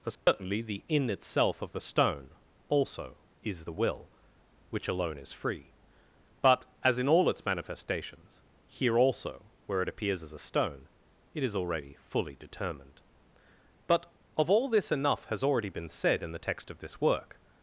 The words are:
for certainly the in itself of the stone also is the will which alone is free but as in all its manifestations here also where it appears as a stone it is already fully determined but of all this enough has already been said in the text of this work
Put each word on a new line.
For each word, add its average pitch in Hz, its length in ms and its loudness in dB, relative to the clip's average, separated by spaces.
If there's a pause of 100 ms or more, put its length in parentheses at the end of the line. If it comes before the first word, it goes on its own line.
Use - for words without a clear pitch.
for - 100 -6
certainly 101 500 0
the 110 260 -6
in 143 220 0
itself 104 520 0
of 95 120 -6
the 92 80 -4
stone 78 500 0 (380)
also 135 480 -2 (260)
is 87 220 -6
the 82 100 -8
will 92 380 -2 (600)
which 107 180 -4
alone 87 300 -2
is 69 140 -12
free 92 420 -6 (680)
but 127 260 6 (180)
as 127 160 4
in 131 80 2
all 165 200 6
its - 160 -2
manifestations 87 960 -6 (240)
here 117 320 2
also 120 540 0 (140)
where 95 160 0
it 87 60 0
appears 95 320 -2
as 78 120 -12
a 76 60 -12
stone 76 500 -2 (440)
it 147 120 -2
is 110 100 -2
already 82 460 -2
fully 82 340 -4
determined 71 680 -8 (840)
but - 260 0 (240)
of 151 140 2
all 233 180 4
this 220 220 2
enough 139 360 2
has 107 180 -2
already 123 260 2
been 85 180 -6
said 127 360 0
in 82 80 -6
the 82 100 -8
text - 300 -6
of 85 60 -12
this - 220 -12
work 127 400 0 (240)